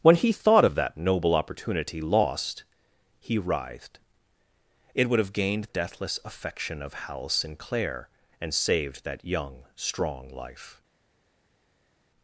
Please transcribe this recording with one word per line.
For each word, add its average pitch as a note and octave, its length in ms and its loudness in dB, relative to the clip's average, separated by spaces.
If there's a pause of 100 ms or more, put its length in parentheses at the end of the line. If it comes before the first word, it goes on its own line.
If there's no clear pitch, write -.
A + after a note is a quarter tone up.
When D#3+ 140 10
he A3+ 160 2
thought G#3+ 340 6
of E2 120 2
that C#2+ 200 -2
noble E2+ 380 2
opportunity E2 640 -2
lost, D#2+ 640 0 (560)
he A2+ 180 -4
writhed. C#2 640 -4 (920)
It B2 160 2
would A#2 100 4
have G2 140 -2
gained G2+ 320 0
deathless - 600 -6
affection - 560 -8
of C#2 120 -10
Hal C2+ 360 -10
Sinclair D#2 800 -4 (320)
and E2 120 -4
saved D2+ 520 0
that C#2 180 -8
young, C#2+ 420 -4 (100)
strong C2+ 540 -4
life. B1+ 480 -14 (1500)